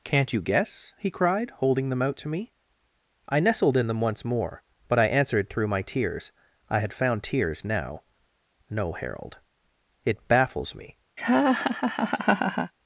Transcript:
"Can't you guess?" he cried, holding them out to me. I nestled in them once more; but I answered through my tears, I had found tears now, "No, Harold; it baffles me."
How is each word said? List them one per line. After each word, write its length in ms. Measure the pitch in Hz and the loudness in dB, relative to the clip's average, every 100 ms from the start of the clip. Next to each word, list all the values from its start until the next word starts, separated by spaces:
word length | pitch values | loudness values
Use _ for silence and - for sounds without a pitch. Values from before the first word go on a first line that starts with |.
"Can't 300 | - 143 131 | 0 0 2
you 80 | 113 | 0
guess?" 520 | 85 107 214 - - _ | 2 0 0 -8 -16 _
he 140 | - | -6
cried, 400 | - 180 196 240 | 0 0 0 -4
holding 380 | - 135 131 135 | -2 0 2 0
them 120 | 127 | 0
out 160 | 131 139 | -2 -2
to 120 | 151 | -6
me. 240 | 160 240 _ _ _ _ _ _ _ - | -6 -8 _ _ _ _ _ _ _ -2
I 100 | 147 | 2
nestled 380 | 190 220 170 127 | 2 4 4 4
in 80 | |
them 160 | 117 113 | 0 0
once 240 | 113 107 | 0 0
more; 380 | 117 120 85 - _ _ _ | -2 -2 -2 -6 _ _ _
but 100 | 117 | 4
I 80 | |
answered 420 | 110 131 139 110 98 | 4 4 2 0 0
through 200 | - 107 | -2 0
my 160 | 98 | 0
tears, 480 | - 135 98 - - _ _ _ _ | -2 -2 -2 -4 -12 _ _ _ _
I 80 | 110 | -2
had 140 | 107 | -2
found 280 | - 127 113 | -2 0 0
tears 420 | - 139 87 76 | -2 -2 0 -2
now, 380 | 104 107 64 78 _ _ _ _ _ _ _ | -4 -4 -4 -12 _ _ _ _ _ _ _
"No, 260 | 107 87 | -4 -4
Harold; 440 | - 62 50 - - _ _ _ _ _ _ | -4 -8 -8 -12 -16 _ _ _ _ _ _
it 240 | - 107 _ | -4 -4 _
baffles 460 | 123 131 - 67 | 4 4 -2 -8
me." 240 | - - _ _ - - 254 285 247 - - 233 - 214 - - 202 - - 175 _ | -10 -18 _ _ -8 2 4 4 2 0 -2 -4 -2 -2 0 2 2 0 -2 -8 _